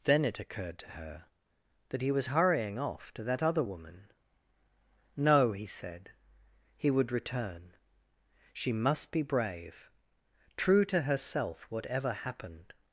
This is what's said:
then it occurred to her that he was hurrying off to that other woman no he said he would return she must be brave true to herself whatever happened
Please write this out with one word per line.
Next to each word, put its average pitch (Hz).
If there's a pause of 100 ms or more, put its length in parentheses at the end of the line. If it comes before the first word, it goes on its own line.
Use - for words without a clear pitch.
then 147
it 117
occurred 92
to -
her 80 (640)
that 127
he 131
was 139
hurrying 127
off 123
to 113
that 123
other 165
woman 90 (1040)
no 139
he 101
said 87 (640)
he 143
would 131
return 98 (800)
she -
must 120
be 160
brave 98 (680)
true 196
to 170
herself 135
whatever 123
happened 87 (200)